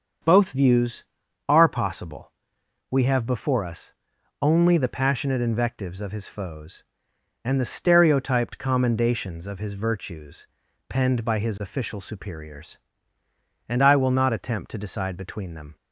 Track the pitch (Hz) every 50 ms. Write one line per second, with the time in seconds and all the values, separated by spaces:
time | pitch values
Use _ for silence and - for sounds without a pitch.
0 | _ _ _ _ _ 160 175 202 190 - - 131 139 127 123 120 120 120 - -
1 | _ _ _ _ _ _ _ _ _ - 143 160 170 170 - 135 107 95 - -
2 | 101 80 73 64 - _ _ _ _ _ _ _ _ _ _ _ _ _ 131 135
3 | 123 135 135 131 117 117 127 - - 156 135 113 92 85 85 - - - _ _
4 | _ _ _ _ _ _ _ _ 135 151 160 170 170 175 175 160 135 - - -
5 | 135 135 139 - - 139 131 123 120 117 113 107 120 117 _ - 101 87 90 95
6 | 104 95 101 107 - - - - 98 87 80 78 76 80 - - _ _ _ _
7 | _ _ _ _ _ _ _ _ _ 120 135 135 127 - - - _ 180 175 175
8 | 170 160 147 135 - - 131 120 120 - - _ - 135 131 127 127 120 117 107
9 | 117 120 123 - - 95 85 82 85 101 101 87 107 101 101 98 107 113 113 -
10 | - - 85 78 76 73 76 - - _ _ _ _ _ _ _ _ _ - 135
11 | 131 127 131 117 110 120 110 104 104 117 101 95 101 - - 135 117 - - 101
12 | - - 110 95 - 104 85 78 78 78 73 71 73 - - _ _ _ _ _
13 | _ _ _ _ _ _ _ _ _ _ _ _ _ - 120 123 135 139 147 139
14 | 131 131 127 131 131 131 117 104 - - 117 101 69 - - 104 101 - - 107
15 | 95 95 90 85 95 - - 110 98 87 82 80 76 73 76 _ _ _